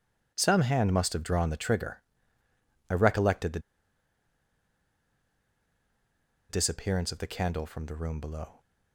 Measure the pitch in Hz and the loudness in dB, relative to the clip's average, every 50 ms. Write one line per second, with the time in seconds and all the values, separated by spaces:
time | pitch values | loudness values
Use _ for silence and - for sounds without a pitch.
0 | _ _ _ _ _ _ _ - - 175 190 190 135 120 139 135 107 95 92 92 | _ _ _ _ _ _ _ 0 2 4 6 4 4 4 4 2 4 4 4 2
1 | 90 - - 82 78 - 90 87 85 82 78 - - - - - - - - _ | 2 0 -2 -4 -2 0 0 0 2 0 -2 -4 0 0 0 0 0 -8 -10 _
2 | _ _ _ _ _ _ _ _ _ _ _ _ _ _ _ _ _ _ 92 87 | _ _ _ _ _ _ _ _ _ _ _ _ _ _ _ _ _ _ 2 4
3 | 107 107 - 107 101 101 92 - - 85 80 85 - _ _ _ _ _ _ _ | 4 4 4 4 2 2 2 0 -4 -6 -6 -6 -10 _ _ _ _ _ _ _
4 | _ _ _ _ _ _ _ _ _ _ _ _ _ _ _ _ _ _ _ _ | _ _ _ _ _ _ _ _ _ _ _ _ _ _ _ _ _ _ _ _
5 | _ _ _ _ _ _ _ _ _ _ _ _ _ _ _ _ _ _ _ _ | _ _ _ _ _ _ _ _ _ _ _ _ _ _ _ _ _ _ _ _
6 | _ _ _ _ _ _ _ _ _ _ - 92 - - 80 - - 101 95 90 | _ _ _ _ _ _ _ _ _ _ -2 -2 0 0 -4 -4 -2 -2 0 0
7 | 87 - - - - - - - 95 87 82 78 78 - - - 78 73 76 78 | -2 -4 -6 -8 -10 -10 -4 -4 -2 -2 -2 -4 -6 -8 -8 -10 -8 -8 -8 -6
8 | 82 82 80 78 73 76 78 78 80 - - _ _ _ _ _ _ _ | -6 -4 -4 -6 -6 -8 -8 -10 -10 -12 -14 _ _ _ _ _ _ _